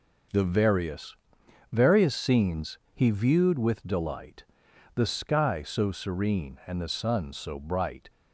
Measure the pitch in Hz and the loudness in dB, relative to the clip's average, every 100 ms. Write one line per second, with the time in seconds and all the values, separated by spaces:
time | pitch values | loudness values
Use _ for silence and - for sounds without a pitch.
0 | _ _ _ 101 92 92 107 95 85 73 | _ _ _ 0 2 2 4 2 -2 -8
1 | - - _ _ _ _ _ 113 131 208 | -14 -20 _ _ _ _ _ 2 4 6
2 | 170 - - 127 95 80 80 - _ - | 4 0 2 4 4 0 -6 -14 _ 0
3 | 120 101 120 165 180 156 113 - - 95 | 2 2 2 4 2 2 -2 -2 -4 -2
4 | 80 67 - - _ _ _ - - - | -2 -6 -12 -20 _ _ _ -20 -8 -2
5 | 113 - - 151 147 85 73 - 104 92 | -2 -2 -2 0 0 -2 -4 -2 -2 -2
6 | 101 90 104 98 69 69 - 90 82 - | -6 -2 0 0 -4 -12 -8 -6 -4 -4
7 | 113 117 73 - - 71 73 90 82 65 | -2 -2 -4 -10 -10 -10 -4 -2 -2 -6
8 | - _ _ | -20 _ _